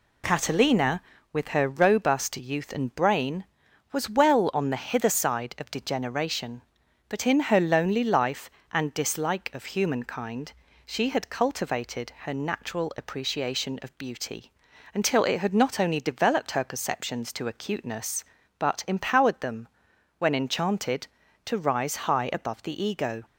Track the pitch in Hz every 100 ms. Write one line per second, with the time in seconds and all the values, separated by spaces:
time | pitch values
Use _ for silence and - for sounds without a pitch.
0 | _ _ - 175 - 165 285 220 131 175
1 | _ - _ 151 - 151 139 139 185 214
2 | 156 135 - - 127 143 - - 131 -
3 | 185 190 131 170 - _ _ _ _ 277
4 | 226 220 302 269 175 147 139 131 - 233
5 | 330 - 147 120 120 - - 135 - 135
6 | 127 131 160 - 120 120 _ _ _ _
7 | _ 214 247 277 277 202 165 165 175 214
8 | 240 175 123 147 - _ _ 160 151 -
9 | 143 - 156 190 - 127 - 185 190 127
10 | 120 - 113 117 151 - _ _ - -
11 | 247 262 - - 254 - 165 123 120 -
12 | 120 - - 139 151 190 - 175 165 -
13 | - 139 135 147 127 131 - 131 127 _
14 | 131 117 - - - _ _ - - 208
15 | 202 240 - - 196 202 262 - 180 156
16 | 147 127 220 - - 139 131 123 - -
17 | - 123 117 - 120 - - 208 123 110
18 | - - - _ _ _ 147 - - 190
19 | - 262 262 - 131 113 117 _ _ _
20 | _ _ 165 139 135 - 175 202 - 131
21 | - _ _ _ - 226 151 123 139 -
22 | - 139 123 - - 110 - - 208 190
23 | 131 113 113